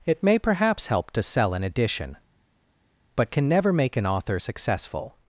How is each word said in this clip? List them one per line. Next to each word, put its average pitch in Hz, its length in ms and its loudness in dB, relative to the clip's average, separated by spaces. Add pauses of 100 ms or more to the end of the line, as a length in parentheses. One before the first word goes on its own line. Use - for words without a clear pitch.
It 160 200 0
may 208 160 4
perhaps 214 480 0
help - 240 0
to 113 100 -2
sell 104 320 0
an 92 100 -4
edition, 95 540 -2 (960)
but 117 160 0
can 143 180 0
never 185 240 2
make 143 240 0
an 104 100 0
author 95 340 -2
successful. - 800 -4 (160)